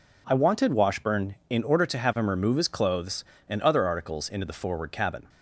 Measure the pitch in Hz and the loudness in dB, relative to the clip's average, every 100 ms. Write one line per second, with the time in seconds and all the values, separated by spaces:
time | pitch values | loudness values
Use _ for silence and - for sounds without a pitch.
0 | _ _ - 131 156 220 269 117 98 - | _ _ 0 4 4 4 2 4 4 2
1 | 107 107 98 101 _ 117 113 160 175 131 | -2 0 -2 -6 _ -2 2 2 2 0
2 | 123 117 107 92 104 135 175 - 98 90 | -2 0 0 0 2 0 -2 0 0 0
3 | 90 - - - - 104 151 151 92 85 | -4 -10 -14 -20 -8 0 2 2 0 -2
4 | 80 78 - 101 87 78 95 85 78 - | -6 -8 -6 -6 -8 -6 -6 -4 -6 -4
5 | 98 62 - _ | -4 -4 -16 _